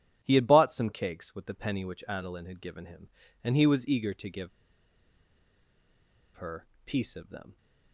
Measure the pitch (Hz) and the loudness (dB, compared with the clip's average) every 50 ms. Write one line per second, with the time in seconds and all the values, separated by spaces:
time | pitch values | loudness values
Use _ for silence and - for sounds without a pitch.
0 | _ _ _ _ _ - 135 135 123 110 143 156 156 - - - 120 107 - - | _ _ _ _ _ 4 4 4 6 8 8 8 8 6 0 -4 -4 -4 -2 -4
1 | 104 92 82 85 - - _ 98 90 - 98 _ - 110 101 95 92 92 90 - | -6 -6 -6 -8 -14 -14 _ -12 -12 -12 -12 _ -6 -4 -4 -4 -6 -8 -10 -10
2 | - - 101 95 92 90 90 87 87 90 92 90 - 90 82 85 87 85 85 78 | -8 -8 -8 -6 -6 -8 -10 -10 -10 -12 -14 -12 -12 -12 -12 -12 -16 -16 -16 -20
3 | 85 - _ _ - _ _ _ - 120 127 151 151 147 143 131 120 143 143 120 | -20 -20 _ _ -20 _ _ _ -2 0 4 6 6 6 6 4 2 0 2 2
4 | 107 104 95 - - 101 85 95 92 85 _ _ _ _ _ _ _ _ _ _ | 2 0 0 -4 -10 -10 -8 -8 -10 -10 _ _ _ _ _ _ _ _ _ _
5 | _ _ _ _ _ _ _ _ _ _ _ _ _ _ _ _ _ _ _ _ | _ _ _ _ _ _ _ _ _ _ _ _ _ _ _ _ _ _ _ _
6 | _ _ _ _ _ _ _ - - 82 82 - _ _ _ _ _ - - 135 | _ _ _ _ _ _ _ -12 -10 -10 -10 -10 _ _ _ _ _ -4 -4 -4
7 | 113 - - 85 82 - - 73 - - - _ _ _ _ _ _ _ | -4 -4 -10 -14 -14 -14 -18 -18 -18 -20 -20 _ _ _ _ _ _ _